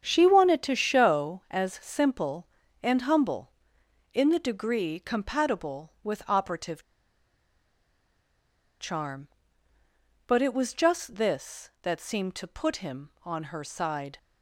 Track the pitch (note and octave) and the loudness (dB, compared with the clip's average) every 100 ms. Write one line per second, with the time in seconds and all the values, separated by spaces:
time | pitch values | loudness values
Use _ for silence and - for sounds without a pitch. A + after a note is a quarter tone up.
0 | - - F4+ G4 F#4 D#4+ - B3+ - C4 | 0 6 8 8 8 4 0 -2 2 6
1 | A3+ D3 D3 F#3 _ F#3 F#3+ - - - | 6 4 -2 -10 _ -4 -4 -6 -10 0
2 | C#4+ B3 D3+ D#3 - _ _ _ B3 B3+ | 0 2 -4 -6 -12 _ _ _ 0 0
3 | B3+ D#4 A3 B2 - _ _ _ _ _ | 2 2 2 -2 -8 _ _ _ _ _
4 | _ G#3+ C#4+ E4+ C4 G3 A3 A#3 E3+ D#3+ | _ 2 2 2 -2 -4 -4 -2 -2 -6
5 | - A3+ G3 C#4 D4+ D3+ D#3 C3+ D#3+ _ | -6 -6 -4 -2 0 -2 -6 -10 -14 _
6 | G#3 G#3 - G3 G3 E3+ - D#3 _ _ | -8 -8 0 -2 0 -10 -8 -12 _ _
7 | _ _ _ _ _ _ _ _ _ _ | _ _ _ _ _ _ _ _ _ _
8 | _ _ _ _ _ _ _ _ - E3 | _ _ _ _ _ _ _ _ -8 -6
9 | C#3+ C3+ C#3+ _ _ _ _ _ _ _ | -6 -10 -16 _ _ _ _ _ _ _
10 | _ _ - A#3+ C4+ B3 B3 - E4 F4 | _ _ 0 2 2 0 -4 2 2 2
11 | - G3 A3 C#3 - - - _ F3+ E3 | -8 -2 -2 -2 -8 -18 -20 _ -4 -4
12 | - G#3+ F#3 - F3+ - D#4 - E3+ C3 | -4 -4 -4 -6 -14 -4 -4 -4 -10 -10
13 | C#3+ _ F3 E3 D3+ D#3+ D3 - E3 D3 | -14 _ -8 -8 -6 -10 -10 -6 -4 -4
14 | C#3+ C#3 _ _ | -8 -14 _ _